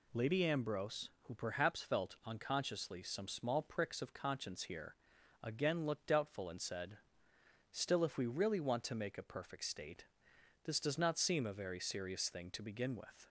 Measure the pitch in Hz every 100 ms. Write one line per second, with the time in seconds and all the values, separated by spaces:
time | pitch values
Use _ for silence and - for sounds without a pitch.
0 | _ 117 131 185 170 143 110 101 104 -
1 | - _ - 117 113 127 156 - - 117
2 | 92 - - 110 - 139 139 104 - 90
3 | - - 98 - 117 143 - - 160 -
4 | 131 - 139 139 - 92 - 82 76 -
5 | _ - - _ 120 113 147 170 151 147
6 | - 151 147 - 90 90 - 90 90 107
7 | _ _ _ _ - _ _ - - 180
8 | 165 - 120 131 214 202 143 120 - 117
9 | 104 - - - - - - - 78 87
10 | - _ - - - _ - 151 151 143
11 | 170 160 - 170 110 101 95 90 - 101
12 | 92 92 - 90 87 - 107 104 127 110
13 | 85 - -